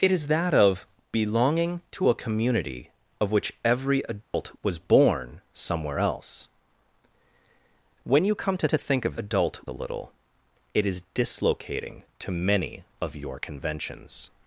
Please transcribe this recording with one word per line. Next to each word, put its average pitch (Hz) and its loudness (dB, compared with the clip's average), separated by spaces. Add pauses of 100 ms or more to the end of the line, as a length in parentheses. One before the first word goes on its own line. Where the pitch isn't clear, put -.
It 185 4
is 165 2
that 160 0
of 101 4 (240)
belonging 139 0 (100)
to - 2
a 117 4
community 107 -2 (300)
of 101 0
which 104 0 (100)
every 135 2
adult 104 -6 (120)
was 90 0
born 87 4 (120)
somewhere 78 -4
else. - -2 (1600)
When 135 4
you 208 2
come 190 -2
to 160 0
to 147 2
think - 0
of 76 -2
adult 101 0
a 64 -6
little 55 -6 (640)
it 104 2
is 90 -2 (120)
dislocating 76 -2 (160)
to - -8
many 87 -2 (180)
of 76 -6
your 69 -8
conventions. 71 -8 (160)